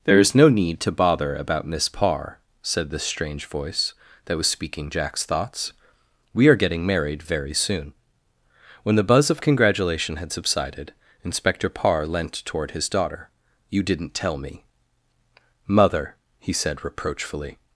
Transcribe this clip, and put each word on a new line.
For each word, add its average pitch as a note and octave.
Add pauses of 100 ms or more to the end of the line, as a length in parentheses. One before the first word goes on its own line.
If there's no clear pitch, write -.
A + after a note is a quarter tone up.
"There G2
is G2+
no D3
need F2+
to G2+
bother D#2+
about D2
Miss D#2
Parr," D2 (240)
said D#2+
this D#2
strange D2
voice, - (320)
that E2+
was E2
speaking -
Jack's D2+
thoughts, - (600)
"we B2
are D3
getting E2+
married D2+
very D2
soon." D2+ (880)
When G#2+
the G#2+
buzz B2+
of D#3+
congratulation G2
had D#2+
subsided, - (300)
Inspector F2+
Parr D#2+
leant E2
toward D2+
his D#2+
daughter. D#2+ (400)
"You G2
didn't F2
tell E2
me. C2+ (1040)
Mother," F#2 (240)
he -
said -
reproachfully. D2 (160)